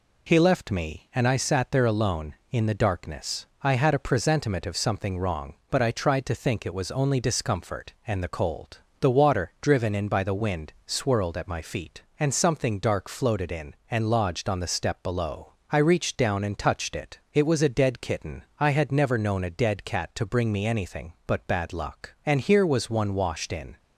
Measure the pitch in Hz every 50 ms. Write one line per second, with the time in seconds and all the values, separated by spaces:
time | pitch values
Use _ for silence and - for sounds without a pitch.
0 | _ _ _ _ _ - 175 160 165 185 180 - - - 104 90 82 78 78 -
1 | _ _ - 131 120 123 135 127 - - 160 131 123 _ - 135 123 117 107 104
2 | 113 98 90 78 78 78 - _ _ _ - 120 113 107 107 98 117 101 90 -
3 | - 87 76 69 - - - - - _ _ _ - 139 135 117 143 156 139 139
4 | _ - 143 120 - 156 156 147 - 113 95 85 - 90 82 - - 123 104 -
5 | - 101 92 87 92 92 82 76 69 69 - _ _ _ - 131 120 113 - -
6 | - 151 135 135 127 - 113 - - 135 113 - - 107 90 95 92 - - 131
7 | 135 139 139 131 113 131 - - - - 104 87 - - - 62 - - - _
8 | _ - 104 92 87 85 - - 107 85 76 - - _ - - _ _ _ _
9 | - 139 123 135 147 147 127 104 85 - _ _ - 143 147 127 113 110 104 101
10 | 101 101 110 98 95 98 98 98 113 107 90 80 78 - - - _ - - -
11 | - 143 127 110 95 85 85 90 80 - 87 80 82 - - 104 80 - _ -
12 | _ _ _ _ 151 143 120 - - 175 156 - - 123 107 95 - 113 104 95
13 | - - - - 135 120 110 95 90 82 110 80 76 71 - _ _ _ 123 113
14 | 110 110 113 117 104 92 85 - - - 98 90 87 - - - - 101 85 _
15 | _ 92 90 90 85 78 62 - - - _ _ _ _ - 147 147 160 180 170
16 | - - - - 131 107 101 98 104 101 101 - - 135 113 - - - - -
17 | 76 - - - _ _ _ 147 147 147 165 143 156 143 117 147 135 131 120 -
18 | - - 104 - - 80 69 65 - _ _ _ 147 147 135 151 151 - 135 143
19 | 147 131 131 110 104 104 98 95 90 90 85 - 123 110 104 101 - - - 92
20 | 82 - _ - 113 95 - 123 117 113 104 98 101 110 117 110 90 - - 76
21 | 64 80 - _ _ - 110 95 _ - 104 90 85 - - 82 76 71 - _
22 | - - - _ _ 151 147 139 - - 202 202 196 170 139 117 - - 113 110
23 | 107 101 95 95 95 87 82 - - - 98 80 69 62 - _ _ _ _